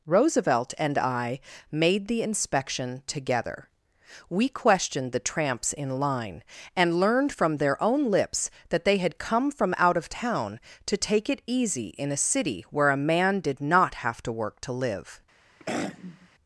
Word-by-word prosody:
Roosevelt 195 - +3
and 150 -2 -1
I 125 +1 -1 0.3
made 175 +6 +2
the 235 -1 -1
inspection 135 - -2
together. 130 -6 -4 0.6
We 215 +10 +1
questioned 165 - +2
the 125 - -1
tramps 130 -2 -1
in 135 -3 -6
line, 125 - -3 0.3
and 175 -2 +4
learned 250 +9 +3
from 170 - 0
their 140 0 +1
own 250 +5 +2
lips 190 - +1 0.2
that 170 - 0
they 200 0 +5
had 175 -4 -2
come 240 +6 0
from 210 -10 0
out 175 0 +5
of 170 - -4
town 120 - -4 0.3
to 205 - +1
take 210 +5 0
it 275 - -2
easy 230 - -1
in 140 0 -6
a 140 - -3
city 270 - +1
where 145 -1 +4
a 135 - +3
man 175 +7 +2
did 145 -5 -4
not 175 +5 +4
have 115 -1 -5
to 120 - -4
work 110 -2 -7
to 125 - -7
live. 130 +1 -5
165 Hz, 160 wpm, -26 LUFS, 130-205 Hz, 0.6 s, they